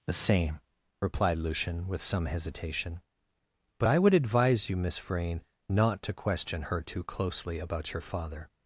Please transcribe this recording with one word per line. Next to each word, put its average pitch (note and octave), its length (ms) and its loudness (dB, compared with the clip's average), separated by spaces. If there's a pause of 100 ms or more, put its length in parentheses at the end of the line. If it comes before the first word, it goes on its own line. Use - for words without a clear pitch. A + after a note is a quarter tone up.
"The F2+ 60 0
same," E2+ 480 4 (380)
replied F2+ 380 0
Lucian, E2+ 500 -2
with F#2+ 140 -4
some F2 240 0
hesitation; D#2+ 760 -6 (760)
"but A2 100 2
I C3 140 4
would F#3+ 140 6
advise A#2+ 560 4
you, F#2 80 -2
Miss F2+ 200 0
Vrain, E2+ 460 -4 (260)
not G#2 340 2
to G2+ 100 -4
question F2 500 -4
her E2 220 -4
too - 200 -6
closely F2 560 -4
about E2 360 -6
your E2 80 -6
father." D#2+ 480 -8 (160)